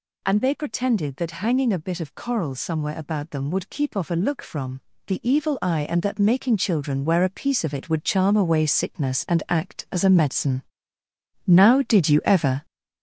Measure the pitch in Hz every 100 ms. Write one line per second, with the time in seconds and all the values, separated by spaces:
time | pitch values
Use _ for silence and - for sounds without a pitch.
0 | _ _ - 202 254 294 294 - 254 214
1 | 147 135 165 - 208 254 254 180 185 180
2 | 160 - - 240 151 131 - 160 151 156
3 | 147 156 151 139 139 185 - - 294 208
4 | 165 165 220 285 - 151 131 131 _ _
5 | - 185 233 285 311 277 185 160 147 175
6 | 180 - 202 254 - 208 - 160 143 135
7 | 147 170 185 - 277 269 147 135 - 160
8 | - 190 190 208 170 160 156 - 185 -
9 | 135 135 - 165 - 165 - - - 170
10 | 190 185 147 - 139 131 _ _ _ _
11 | _ _ _ _ - 175 208 269 254 214
12 | 151 147 - 196 135 131 _ _ _ _